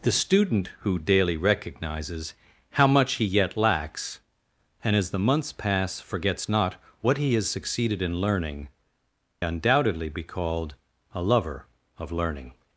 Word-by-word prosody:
"The - - +3
student 190 - +3
who 95 -4 -1
daily 90 0 +3
recognizes 80 -4 -2 0.4
how 140 - +6
much 135 -1 +5
he 115 - +1
yet 100 -1 +2
lacks, 95 -9 0 0.6
and 105 -2 +1
as 95 -3 +1
the 100 - -3
months 140 +8 +2
pass 95 -3 -1
forgets - - -3
not 105 -3 0 0.2
what 130 +5 +3
he 140 -3 +1
has 110 -4 +2
succeeded 110 -5 -2
in 90 -1 -2
learning, 80 -8 -2 0.7
undoubtedly 85 - +2
be 80 +2 -7
called 80 -4 -4 0.4
a - - -4
lover - - +1 0.3
of 85 +1 -10
learning. 75 -7 -4
95 Hz, 140 wpm, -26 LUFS, 80-110 Hz, 0.7 s, how